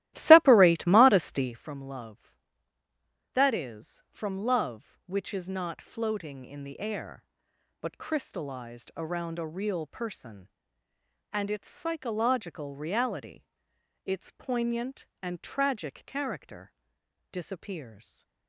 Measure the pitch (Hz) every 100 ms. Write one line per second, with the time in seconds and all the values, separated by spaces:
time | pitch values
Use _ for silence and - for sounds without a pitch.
0 | _ - - 320 - 220 180 165 175 202
1 | 262 202 - - 127 117 - 143 135 131
2 | 113 107 _ _ _ _ _ _ _ _
3 | _ _ _ 254 277 220 131 107 - -
4 | _ - 208 190 220 254 143 113 _ _
5 | - 190 - 196 180 190 175 156 - -
6 | 226 214 151 135 82 143 139 - 214 202
7 | 101 67 _ _ _ _ _ _ 165 _
8 | - 311 - 185 143 131 117 120 - -
9 | 160 175 170 165 160 170 208 180 156 -
10 | 226 - 117 101 90 _ _ _ _ _
11 | _ _ _ 208 202 208 - - 330 330
12 | 240 214 233 254 175 - 143 139 156 214
13 | 254 165 110 55 _ _ _ _ _ _
14 | - 190 - _ - 240 233 233 247 -
15 | - _ 180 180 - - 277 247 147 -
16 | - 277 277 180 - 95 95 _ _ _
17 | _ _ _ - - 185 - 180 120 107
18 | - - _ _